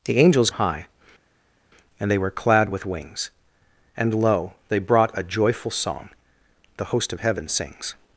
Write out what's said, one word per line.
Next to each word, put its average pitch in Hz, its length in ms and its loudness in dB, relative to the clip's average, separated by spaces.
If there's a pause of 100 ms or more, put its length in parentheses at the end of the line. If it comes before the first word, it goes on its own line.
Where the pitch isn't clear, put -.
The 113 120 0
angels 135 320 6
high, 85 400 -2 (1120)
And 101 100 -2
they 101 80 -6
were 95 120 -4
clad 110 400 2
with 95 160 -8
wings; 85 460 -8 (640)
And 117 180 0
lo, 107 400 0 (140)
they 104 100 0
brought 113 380 2
a 95 60 -4
joyful 107 480 0
song - 380 -6 (680)
The - 180 -4
host - 160 -2
of 87 80 -8
heaven 92 300 -2
sings. - 460 -8 (220)